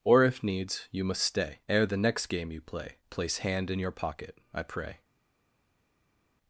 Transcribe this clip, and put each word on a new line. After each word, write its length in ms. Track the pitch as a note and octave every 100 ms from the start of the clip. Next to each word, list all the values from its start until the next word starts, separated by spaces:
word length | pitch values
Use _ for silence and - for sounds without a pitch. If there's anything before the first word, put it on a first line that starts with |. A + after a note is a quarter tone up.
Or 200 | G#2+ B2
if 200 | C3 B2+
needs 440 | G#2 F#2+ F#2 - -
you 120 | F#2+
must 180 | F#2+ F#2
stay; 380 | - G2+ D#2+ C#2+ -
ere 180 | G#2 G#2+
the 100 | G2+
next 300 | A2 A2+ -
game 260 | F2+ E2
you 80 | D#2+
play, 360 | - E2+ - - _
Place 280 | - F2 -
hand 320 | G2+ F#2 F#2
in 80 | F#2
your 120 | F#2
pocket, 460 | - D#2 D2 - - _
I 80 | -
pray!" 360 | D#2+ - D2+ - _ _ _ _ _ _ _ _ _ _ _ _ _ _